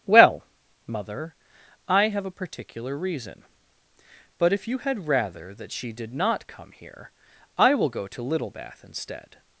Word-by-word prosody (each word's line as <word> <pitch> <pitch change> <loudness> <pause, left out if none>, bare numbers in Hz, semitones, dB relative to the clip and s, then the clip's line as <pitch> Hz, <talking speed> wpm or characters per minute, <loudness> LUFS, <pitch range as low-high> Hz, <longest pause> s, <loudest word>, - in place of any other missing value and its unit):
"Well, - - +10 0.4
mother, 115 +9 -7 0.5
I 200 +3 +5
have 200 -2 -3
a 190 - -6
particular 140 -8 -8
reason. 160 -8 -6 1.0
But 175 +2 +5
if 200 +2 -2
you 255 +3 -2
had 250 - -3
rather 100 - -1
that - - -13
she 120 - -5
did 115 +1 -10
not 205 +11 0
come - - -16
here, - - -18 0.5
I 265 +3 +7
will 155 - +2
go 115 -5 -6
to 120 - -9
Littlebath 155 +6 -5
instead." - - -10
155 Hz, 150 wpm, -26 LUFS, 115-195 Hz, 1.0 s, Well